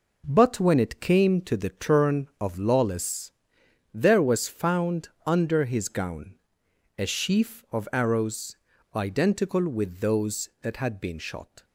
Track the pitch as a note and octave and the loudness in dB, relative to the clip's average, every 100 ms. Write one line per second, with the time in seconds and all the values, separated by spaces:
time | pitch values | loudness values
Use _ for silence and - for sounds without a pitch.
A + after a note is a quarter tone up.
0 | _ _ C#3+ D3+ B3 - F3+ C#3+ A2 - | _ _ 0 4 4 4 4 4 2 -4
1 | - F3+ F#3+ F#3 - G#2+ F#2+ _ - D3+ | 2 4 4 2 -2 -4 -4 _ 2 4
2 | D3 C#3+ C#3 _ G2+ F2+ G#2 C3 A2 F2 | 4 0 -4 _ -6 -2 2 2 2 -2
3 | - - - _ _ _ _ _ _ A2 | -6 -8 -12 _ _ _ _ _ _ 2
4 | D#3+ A3 C3 A2+ - - E3+ F3+ F3 E3+ | 4 4 4 0 -2 -4 -2 0 -2 -4
5 | - _ - F3 E3 D#3+ C3 A#2+ G2 - | -8 _ 0 0 2 0 0 -2 -4 -6
6 | F#2 D#2+ E2 - _ _ _ _ _ - | -6 -8 -14 -20 _ _ _ _ _ -8
7 | G2 - - G3+ A3 - _ A2+ G#2 C3 | -6 -4 0 0 0 -6 _ -8 -4 -2
8 | A#2 A2+ A2 - - - _ _ _ A2+ | 0 0 -2 -6 -14 -16 _ _ _ -6
9 | G2+ G2 F#3 G3+ F#3+ F#3 F3 A2 G2 F2+ | -4 0 0 0 -2 -2 -2 -2 -4 -2
10 | G#2+ A2 G#2+ - - _ A2+ - B2+ G#2 | 0 0 -2 -6 -12 _ -10 -6 -6 -6
11 | F#2 E2 - - - - _ | -8 -8 -10 -12 -16 -20 _